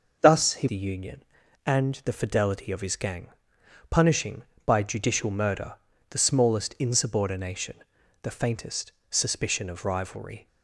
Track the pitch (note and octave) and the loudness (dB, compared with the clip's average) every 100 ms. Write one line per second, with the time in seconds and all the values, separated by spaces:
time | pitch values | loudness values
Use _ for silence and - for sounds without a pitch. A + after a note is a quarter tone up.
0 | _ _ D#3 D#3 - - C3+ G2 G2 F#2+ | _ _ 8 8 2 -2 -4 -2 -4 -6
1 | F#2 C3+ _ _ _ _ - C3+ C3+ C3+ | -10 -14 _ _ _ _ 0 2 2 -2
2 | - - A2 A2+ G2+ G2 - F#2 F#2+ - | -4 -2 0 2 2 -2 -6 -6 -6 -4
3 | G2+ F2 - _ _ _ _ - - - | -6 -6 -14 _ _ _ _ -20 0 4
4 | E3 - A2 G2 - _ - A2 G#2 A2 | 6 4 -2 -10 -18 _ 2 2 2 -2
5 | A#2+ - A2 G2 G#2 F#2+ - - _ _ | -2 -2 -2 -2 -2 -2 -8 -14 _ _
6 | _ - - C3+ A#2+ A2 - - B2+ A#2+ | _ -2 0 4 4 2 -4 -4 0 0
7 | A#2+ G#2+ G2 F#2 F2+ F#2 - - - _ | 0 0 0 -2 -6 -8 -10 -12 -20 _
8 | _ _ A#2+ - A#2+ A2+ - - - _ | _ _ -12 -4 -2 -2 -6 -10 -10 _
9 | _ - A#2+ - - - F#2+ F2+ G2+ F#2 | _ -2 -2 -2 -4 -4 -6 -6 -2 -2
10 | F#2+ G#2 G#2 G#2 _ _ | -4 -10 -12 -16 _ _